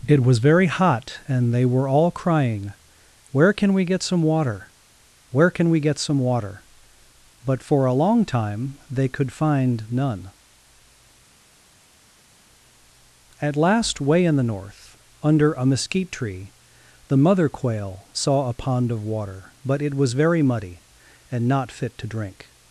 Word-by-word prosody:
It 150 Hz, -4 st, +5 dB
was 125 Hz, -1 st, +4 dB
very 160 Hz, +9 st, +6 dB
hot 185 Hz, 0 st, 0 dB
and 125 Hz, -4 st, 0 dB
they 120 Hz, +1 st, +2 dB
were 130 Hz, +2 st, +1 dB
all 150 Hz, +6 st, +4 dB
crying, 125 Hz, -, -1 dB, 0.6 s
"Where 160 Hz, +9 st, +5 dB
can 200 Hz, 0 st, +1 dB
we 190 Hz, -1 st, +2 dB
get 185 Hz, 0 st, -1 dB
some 175 Hz, -3 st, 0 dB
water? 155 Hz, -11 st, -1 dB, 0.6 s
Where 160 Hz, +8 st, +4 dB
can 170 Hz, +2 st, +1 dB
we 165 Hz, -1 st, +3 dB
get 150 Hz, -1 st, -1 dB
some 150 Hz, -2 st, 0 dB
water?" 120 Hz, -6 st, -3 dB, 0.8 s
but 130 Hz, -1 st, -3 dB
for 140 Hz, -3 st, +2 dB
a 125 Hz, -, +2 dB
long 210 Hz, -, +3 dB
time 120 Hz, -, -5 dB
they 135 Hz, 0 st, -1 dB
could 130 Hz, 0 st, -4 dB
find 130 Hz, -7 st, 0 dB
none. 120 Hz, -7 st, -4 dB, 3.1 s
At 145 Hz, 0 st, -2 dB
last, 195 Hz, +4 st, +2 dB
way 155 Hz, +6 st, +3 dB
in 155 Hz, -4 st, +3 dB
the 135 Hz, -, +1 dB
north, 100 Hz, -3 st, -8 dB, 0.2 s
under 150 Hz, 0 st, +4 dB
a 125 Hz, -4 st, -5 dB
mesquite 175 Hz, +8 st, 0 dB
tree, 100 Hz, -6 st, -9 dB, 0.6 s
the 135 Hz, -, +2 dB
mother 165 Hz, +2 st, +5 dB
quail 100 Hz, -8 st, -7 dB
saw 140 Hz, -4 st, 0 dB
a -, -, -3 dB
pond 125 Hz, -1 st, -2 dB
of 115 Hz, -3 st, -5 dB
water, 105 Hz, -3 st, -8 dB
but 135 Hz, +2 st, -1 dB
it 145 Hz, -1 st, -3 dB
was 140 Hz, -3 st, 0 dB
very 160 Hz, +2 st, +3 dB
muddy 105 Hz, -10 st, -2 dB, 0.5 s
and 120 Hz, 0 st, -2 dB
not 135 Hz, -4 st, -1 dB
fit 125 Hz, -4 st, -9 dB
to 120 Hz, -, -9 dB
drink. 105 Hz, -, -10 dB
135 Hz, 155 wpm, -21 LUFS, 120-155 Hz, 3.1 s, very